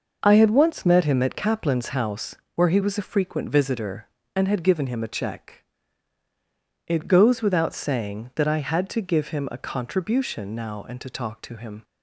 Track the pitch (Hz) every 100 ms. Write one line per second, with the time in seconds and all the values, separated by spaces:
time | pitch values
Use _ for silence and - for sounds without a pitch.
0 | _ _ 208 208 220 226 330 - 175 180
1 | 151 131 131 - 208 220 156 123 113 135
2 | 110 104 - - _ - 175 190 196 196
3 | - 202 185 147 143 147 135 120 107 101
4 | - _ _ - 190 202 170 165 131 117
5 | 113 - 110 92 - - _ _ _ _
6 | _ _ _ _ _ _ _ _ - 165
7 | 147 180 220 240 214 175 165 - - 127
8 | 104 104 120 - 147 156 135 165 190 226
9 | 185 156 139 151 143 131 - 131 123 185
10 | 180 247 254 - 98 113 113 107 - 127
11 | 131 - 117 113 - 110 113 104 _ _